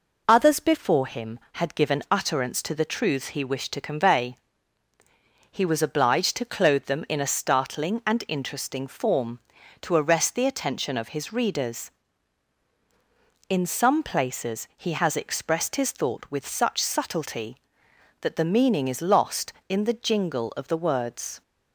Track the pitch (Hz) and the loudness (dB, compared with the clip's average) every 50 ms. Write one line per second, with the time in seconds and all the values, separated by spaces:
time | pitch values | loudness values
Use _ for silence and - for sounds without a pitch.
0 | _ _ _ _ _ - 226 233 - 302 294 - _ 320 320 - - - 170 139 | _ _ _ _ _ 6 6 8 8 6 6 6 _ 2 2 2 4 2 4 4
1 | 131 - - 120 113 110 113 - _ _ _ - 170 165 - - 151 - 143 151 | 2 0 -6 -8 -8 -8 -10 -12 _ _ _ -4 -4 -4 2 0 2 2 2 -2
2 | - _ 202 196 - - 170 139 127 127 - - - - 160 147 156 - - - | 2 _ 0 0 0 -2 -2 -2 -2 -2 -4 -6 -6 -4 -2 -2 -2 -2 -2 -2
3 | 180 170 139 135 - - - 147 139 123 135 127 - - - 143 - - 147 151 | 0 0 0 0 -4 -6 -6 -6 -4 -2 -4 -4 -4 -8 -8 -8 -8 -6 -2 2
4 | 190 190 165 127 123 123 127 _ _ _ _ _ _ _ _ _ _ _ _ _ | 4 4 4 4 2 -4 -8 _ _ _ _ _ _ _ _ _ _ _ _ _
5 | _ _ _ _ _ _ _ _ _ _ _ - 196 165 160 147 156 151 _ 147 | _ _ _ _ _ _ _ _ _ _ _ -2 0 0 2 0 0 0 _ 4
6 | 131 120 131 160 185 - - - 240 _ - - 202 156 143 139 _ - 139 151 | 4 4 4 2 0 -2 -2 -4 -8 _ 0 4 4 4 4 4 _ -2 -4 -4
7 | 165 - 156 147 139 135 - - - - 143 131 131 - - - 147 180 214 226 | -4 -4 -4 -2 -2 -2 -4 -4 0 2 2 2 2 -2 -6 -4 -4 -2 -4 -2
8 | _ 214 226 233 - - 160 143 131 - - 135 - - - 131 135 139 - - | _ 0 -2 -2 -2 -4 -6 -6 -6 -6 -8 -8 -10 -8 -6 -8 -8 -8 -8 -4
9 | - 220 180 139 120 113 120 123 _ _ _ - - - - _ - - 170 160 | 0 0 2 2 0 -2 -8 -10 _ _ _ -20 -20 -20 -20 _ -4 0 0 2
10 | 147 147 165 156 - - _ - 247 269 262 - - 139 131 - - - 131 123 | 4 4 2 2 2 -2 _ 0 0 0 -2 -2 -4 -4 -4 -4 -6 -4 -4 -4
11 | 113 - - 151 147 - 214 - 247 214 - 143 131 120 117 - - - _ _ | -6 -6 -8 -8 -8 -4 -4 -2 -2 0 -2 -2 -4 -4 -6 -10 -14 -16 _ _
12 | _ _ _ _ _ _ _ _ _ _ _ _ _ _ _ _ _ _ _ _ | _ _ _ _ _ _ _ _ _ _ _ _ _ _ _ _ _ _ _ _
13 | _ _ _ _ _ _ _ _ _ _ 190 185 180 170 - - 233 247 285 320 | _ _ _ _ _ _ _ _ _ _ -2 -2 0 -2 -2 2 4 4 4 2
14 | 294 - - 165 131 127 - - - 117 113 - - _ _ _ - 175 156 143 | 0 0 0 0 0 0 -4 -6 -6 -6 -6 -8 -10 _ _ _ -6 -6 -2 2
15 | 175 156 - 147 - - - - - - 160 165 - - - - 269 - - - | 0 2 0 -2 -4 -4 -8 -8 -2 -2 -2 0 0 -4 -2 -2 -2 -2 -2 -2
16 | 160 127 113 - - - 139 139 - - - - 240 - - - - - - 302 | -2 -2 -2 -4 -8 -8 -8 -8 -6 -6 -2 0 0 0 0 -2 -4 -2 -2 -4
17 | 277 - - 170 147 - - 117 110 113 127 _ _ _ _ _ _ _ _ _ | -4 -2 -4 -6 -6 -4 -6 -8 -8 -8 -12 _ _ _ _ _ _ _ _ _
18 | _ _ _ _ - 156 - - 165 165 190 233 262 262 208 151 131 131 127 - | _ _ _ _ -6 -4 -2 0 0 2 4 4 4 4 2 2 0 -2 -2 -2
19 | 160 180 208 160 117 - - - - - - _ _ _ 190 196 208 226 226 226 | 2 4 4 4 4 2 -4 -8 -8 -8 -12 _ _ _ -2 0 0 -2 -2 -2
20 | - - 220 208 190 170 139 123 117 113 - - 139 - 170 160 170 170 139 123 | 0 0 0 2 0 0 -2 -4 -4 -4 -6 -8 -4 -4 -4 0 0 0 0 0
21 | 120 120 - - - - - - _ _ _ _ _ _ | -2 -4 -8 -10 -12 -12 -12 -14 _ _ _ _ _ _